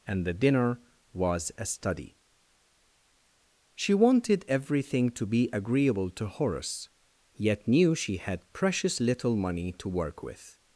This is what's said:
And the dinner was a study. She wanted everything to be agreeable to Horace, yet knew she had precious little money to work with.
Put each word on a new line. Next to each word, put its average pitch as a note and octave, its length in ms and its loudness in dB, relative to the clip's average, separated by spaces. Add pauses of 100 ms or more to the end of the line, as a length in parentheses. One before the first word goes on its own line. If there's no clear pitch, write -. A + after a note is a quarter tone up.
And F#2+ 180 -2
the F2 80 0
dinner A#2+ 460 2 (340)
was F2+ 440 0
a - 80 -6
study. - 520 -6 (1600)
She - 180 0
wanted A3+ 540 4
everything C3+ 640 0
to A#2+ 140 -4
be A#2 260 2
agreeable G#2+ 600 0
to G#2+ 160 -6
Horace, F#2+ 640 -4 (440)
yet G#2 340 0
knew E3 280 4
she G2+ 220 -6
had - 360 -8
precious F#3+ 460 -2
little A#2+ 360 0
money F2+ 440 -2
to - 100 -6
work E2+ 320 -4
with. - 360 -14 (180)